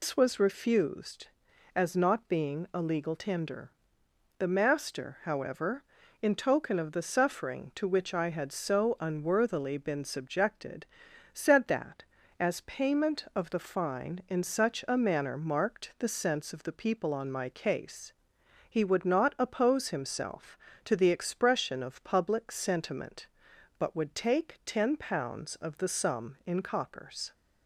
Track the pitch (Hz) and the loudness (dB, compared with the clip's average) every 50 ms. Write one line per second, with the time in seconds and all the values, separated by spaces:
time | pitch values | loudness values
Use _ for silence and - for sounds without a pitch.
0 | - - - - 254 247 - - 202 196 - - - 233 233 214 165 - - - | -8 -2 4 4 4 4 4 2 2 2 2 0 0 2 4 4 2 2 -2 -8
1 | - - - - - - _ _ _ _ _ _ _ - _ 185 185 170 - 180 | -12 -14 -16 -16 -20 -20 _ _ _ _ _ _ _ -4 _ 0 0 2 2 2
2 | 180 180 214 226 _ _ 185 160 151 143 143 156 175 - - 175 165 160 165 151 | 4 4 4 2 _ _ 0 0 0 -2 -2 -6 -6 -6 -4 -4 -2 0 0 0
3 | 143 160 160 - - 208 185 170 160 147 127 - - - _ _ _ _ _ _ | -2 -4 -6 -4 -4 -4 -2 -2 -2 -4 -6 -10 -14 -18 _ _ _ _ _ _
4 | _ _ _ _ _ _ _ _ 196 175 185 190 208 254 302 302 - - - - | _ _ _ _ _ _ _ _ 0 0 2 4 4 4 4 2 0 -8 -8 -8
5 | 127 - 127 - - 165 151 139 135 - 131 - 160 185 247 277 _ _ _ _ | -10 -10 -12 -10 -6 -4 -4 -2 -4 -6 -6 -4 -4 -4 -4 -6 _ _ _ _
6 | - - _ _ - 214 202 - - 269 269 311 - - 214 175 160 156 151 175 | -20 -20 _ _ 0 0 0 2 2 2 2 2 2 0 -2 -2 -2 -2 -4 -4
7 | - - - 254 262 269 - - - 131 127 131 - 131 _ - 208 185 185 190 | -4 0 2 2 2 2 0 -6 -8 -8 -6 -8 -12 -12 _ -4 -2 2 2 0
8 | 185 - - 175 170 170 156 165 143 139 - - - - 196 202 214 233 240 - | 0 0 -4 -2 -2 -2 -2 -4 -6 -6 -8 -10 -2 0 2 2 2 2 0 -2
9 | 165 160 156 151 147 160 180 208 240 226 - 151 139 135 143 143 - 156 147 143 | -2 -4 -4 -2 0 2 2 2 2 2 0 -2 -2 -2 -4 -4 -4 -4 -4 -4
10 | 139 - - 139 131 - - 180 196 208 _ _ - - - 165 - _ _ - | -4 -6 -6 -8 -8 -4 0 2 2 2 _ _ -14 -14 -14 -14 -16 _ _ -20
11 | - - - - - - _ - - - 285 269 247 - 143 123 - - - - | -20 -20 -20 -20 -20 -18 _ 0 6 8 8 8 8 2 -2 -2 -2 -10 -16 -20
12 | - _ _ _ _ _ _ _ 175 175 175 - _ - - - 269 269 285 294 | -20 _ _ _ _ _ _ _ 0 0 0 -2 _ -14 -4 0 0 2 4 4
13 | 302 311 302 - - - _ 202 170 - - 170 - - - 202 175 147 131 127 | 2 2 0 -2 -8 -4 _ -4 -2 -2 -4 -6 -6 -4 -4 -2 -2 -2 -4 -6
14 | 131 143 170 180 - _ 190 180 180 - - - 220 233 - - - - 247 254 | -6 -6 -8 -8 -6 _ -2 -2 0 0 0 2 0 0 0 -4 -2 0 0 2
15 | 240 202 170 147 143 131 123 143 160 160 147 147 180 240 _ - - - - _ | 4 4 2 2 0 -2 -4 -4 -2 0 0 0 0 0 _ -10 -18 -18 -6 _
16 | 254 220 - - - 180 151 151 - - - 151 - 165 160 - - 220 220 - | -4 -4 -4 -2 0 0 0 0 -4 -8 -14 -8 -8 -8 -8 -4 -2 -2 -2 0
17 | - 156 147 135 135 135 131 131 127 127 _ - - 214 170 120 - - - - | -2 -2 -2 -2 -4 -4 -4 -4 -6 -6 _ -2 0 0 0 0 -4 -10 -16 -16
18 | - - _ _ _ _ _ _ _ _ _ - - _ _ 220 214 185 190 180 | -18 -18 _ _ _ _ _ _ _ _ _ -20 -20 _ _ 0 4 4 4 4
19 | 185 180 180 190 233 285 - - 254 247 - - 247 240 269 269 - - - 143 | 4 4 4 4 4 2 2 0 -2 -2 2 2 4 4 4 2 0 -4 -4 -4
20 | 139 - - - 139 - - - - - - _ - - - - _ - 226 175 | -4 -6 -6 -6 -6 -6 -8 -12 -16 -20 -20 _ -20 -20 -20 -18 _ 0 4 6
21 | 185 175 175 - - - - _ 247 240 254 240 - - 135 131 127 127 - - | 6 6 6 4 -2 -10 0 _ 4 4 4 4 0 -4 -4 -4 -6 -8 -10 -14
22 | _ - - 185 175 - 214 226 _ - - - - - 180 165 160 - 143 135 | _ 2 2 2 4 2 -2 -2 _ -8 -10 -4 0 0 0 0 0 -4 -8 -8
23 | - - - - - _ _ _ _ - - - - _ _ _ - - _ 160 | -8 -10 -12 -18 -20 _ _ _ _ -20 -20 -20 -20 _ _ _ -4 -2 _ -2
24 | 156 147 _ - - 233 247 311 330 - - _ _ - - 220 208 247 302 - | -4 -2 _ -4 0 2 2 2 0 -4 -16 _ _ -4 0 0 2 2 0 -2
25 | - - 196 156 127 120 - - - - - - - 165 151 - 180 175 - - | -2 -4 -2 -2 -2 -4 -6 -10 -10 -12 -12 -10 -10 -10 -6 -4 -4 -4 -2 0
26 | - 175 135 113 117 123 139 _ _ 180 175 185 190 - - 185 131 - - - | 0 0 0 -2 -6 -10 -14 _ _ -4 -4 -4 -2 -2 -4 -4 -4 -6 -10 -18
27 | - - - - - - _ _ _ _ _ _ _ | -18 -14 -10 -10 -10 -10 _ _ _ _ _ _ _